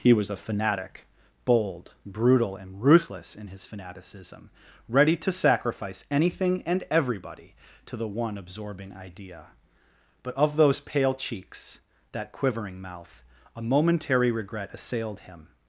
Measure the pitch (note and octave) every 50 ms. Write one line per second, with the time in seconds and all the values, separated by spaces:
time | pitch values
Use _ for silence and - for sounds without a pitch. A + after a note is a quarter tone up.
0 | - B2 A#2+ G#2+ G2+ F#2 G2+ - - - G#2 G2+ A2 A2 G#2 F#2+ F#2 - _ -
1 | _ _ _ _ _ _ _ _ _ - A#2+ A#2 G#2+ G2+ F2 F2 - - _ _
2 | _ G#2 F#2 G#2+ A2+ B2 C3 B2 A2+ G2 F#2+ F#2+ F#2+ F#2 F#2 G2 A2 C3+ D#3+ E3+
3 | - - G2+ F2+ - - - G#2+ G#2+ F#2+ F#2+ F#2+ - - - G2+ F#2+ F2+ F2 F2+
4 | - - - G2 F#2 - - F#2 F2 - _ _ - - - - _ - A2+ C3+
5 | D3 D3+ F3 F3 - F#3+ F3+ - - C#3+ B2 - - A#2+ G#2+ - G#2+ G2 F#2+ -
6 | - _ C#3+ C#3+ E3 F3 F3 - F#3+ F3+ F#3 F3+ - D#3+ F3+ F#3+ - - D3+ E3
7 | C#3+ B2+ A2+ F#2+ - E2+ D#2 - E2 - _ _ - - - _ _ - - A2
8 | A2+ G#2+ G2+ A2+ A#2 A2 G#2 G2+ F2+ F2 F2 G#2 G#2 G#2 G2+ F#2 G2 G2 G#2+ G2
9 | F#2 F#2 F2 - G2 F#2 F2 D#2+ C#2+ - _ _ _ _ _ _ _ _ _ _
10 | _ _ _ _ _ B2+ B2+ C3+ D3+ D3+ C#3+ D3+ D#3 C#3+ C3+ - - - - D3
11 | C3+ C3+ C3 - - - A#2 F#2+ - _ - - - - - - _ _ _ _
12 | _ _ - A#2 G#2+ - - - - C3+ A2 A2+ G#2+ G2 F#2 F#2 F#2+ F#2 F2+ F2
13 | E2+ - - - - _ - _ _ - _ A2+ A2+ A2+ C3 D3 D#3 E3+ E3+ E3
14 | - - C3+ B2+ B2 B2 A2+ A2+ G#2 G2 - G#2+ G2 - - - - - B2+ A2+
15 | A2+ A2 G#2+ G#2+ - - F2 E2 D2+ _ _ _ _